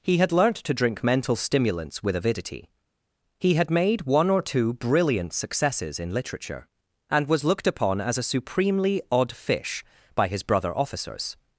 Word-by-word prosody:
He 180 -1 +2
had 185 0 +4
learnt 200 +7 +5
to 160 -5 -3
drink 120 -5 -1
mental 125 0 +2
stimulants 105 - -1
with 100 -3 -1
avidity. 115 +5 -3 0.7
He 180 -1 +4
had 165 0 +1
made 185 +7 +2
one 150 +7 +4
or 195 0 +4
two 120 -8 0
brilliant 120 - +1
successes 125 - -1
in 85 +1 -7
literature, 125 +3 -6 0.4
and 150 0 +2
was 160 -2 +2
looked 190 +4 +1
upon 100 - +1
as 120 +4 -1
a 125 - -2
supremely 190 - 0
"odd 125 0 +3
fish," 120 - -3 0.3
by - - +2
his 100 0 -5
brother 95 -5 0
officers. 140 0 -4
130 Hz, 165 wpm, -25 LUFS, 110-175 Hz, 0.7 s, learnt